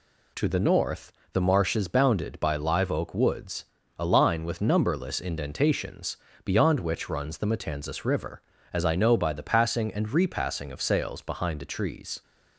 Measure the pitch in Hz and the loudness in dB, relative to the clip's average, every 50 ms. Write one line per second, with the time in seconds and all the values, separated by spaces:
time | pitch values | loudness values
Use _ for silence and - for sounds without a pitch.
0 | _ _ _ _ _ _ _ - 107 90 87 92 98 151 185 - 67 65 85 - | _ _ _ _ _ _ _ -2 -2 0 2 2 2 2 2 2 2 0 -4 -6
1 | - - _ _ _ _ _ 95 90 92 92 98 98 - - 110 98 87 - 127 | -8 -20 _ _ _ _ _ 2 4 4 4 4 4 2 0 -2 -2 2 4 4
2 | 139 135 110 87 78 69 - - - 78 76 76 73 78 85 90 95 87 82 78 | 4 6 4 2 0 -4 -4 -2 0 0 0 0 0 2 2 2 2 2 0 -2
3 | 85 - - 98 127 110 69 55 52 92 - - - _ _ _ _ _ _ - | -2 -2 0 0 2 2 0 -2 -8 -12 -12 -12 -14 _ _ _ _ _ _ -4
4 | 85 85 101 131 151 110 82 82 80 85 87 - 101 117 165 185 127 90 78 67 | 0 4 4 6 6 4 2 0 -2 -4 -4 0 0 2 2 2 2 2 -2 -4
5 | 64 67 - - - 90 85 73 73 73 - - 143 156 147 - - - - 85 | -6 -8 -8 -6 -4 -4 -4 -4 -4 -6 -2 0 2 2 2 0 -4 -10 -12 -10
6 | 87 - - _ _ _ - - _ - 92 107 135 160 156 123 87 82 82 - | -10 -10 -12 _ _ _ -20 -10 _ 2 4 4 6 4 4 2 0 -2 -2 -2
7 | - - 85 71 71 73 76 - - 101 113 110 - 82 73 71 71 73 69 - | -4 -4 -4 -4 -4 -6 -6 -4 -2 -2 -2 -2 -2 -6 -6 -4 -6 -8 -10 -4
8 | - 117 143 127 - - - - _ _ _ _ _ _ - 87 85 82 82 90 | -2 -2 -2 -2 -4 -8 -12 -14 _ _ _ _ _ _ -4 0 0 2 2 4
9 | 107 120 120 101 - 80 76 73 - - - 113 117 - - 117 110 110 - 107 | 4 4 4 4 2 -2 -2 -4 -4 0 2 2 2 2 0 -2 -4 -2 -2 -4
10 | 110 107 117 165 190 180 - - 67 69 - - 73 71 65 - - - 104 90 | -4 0 2 0 0 0 0 -4 -4 -4 -4 -6 -8 -10 -8 -6 -2 0 0 0
11 | 65 50 58 - - - 76 - 92 87 80 73 - - - - 107 85 57 - | 0 -2 -8 -8 -8 -8 -4 -2 -2 -2 -2 -4 -6 -8 -4 -4 -4 -4 -4 -6
12 | - - - - _ _ _ _ _ _ _ | -10 -12 -12 -12 _ _ _ _ _ _ _